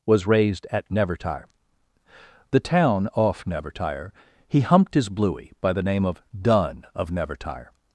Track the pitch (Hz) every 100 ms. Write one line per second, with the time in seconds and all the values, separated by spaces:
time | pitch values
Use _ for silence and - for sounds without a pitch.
0 | - 107 92 110 104 95 - 107 - 101
1 | 95 85 85 76 - _ _ _ _ _
2 | _ - - _ _ 135 - 180 156 98
3 | 101 - 107 92 - 80 76 - 85 69
4 | 87 _ _ _ _ 147 120 180 185 151
5 | 101 101 104 65 - - 95 92 95 98
6 | 95 85 _ 101 117 107 78 73 - -
7 | 85 87 76 73 - 67 60 _ _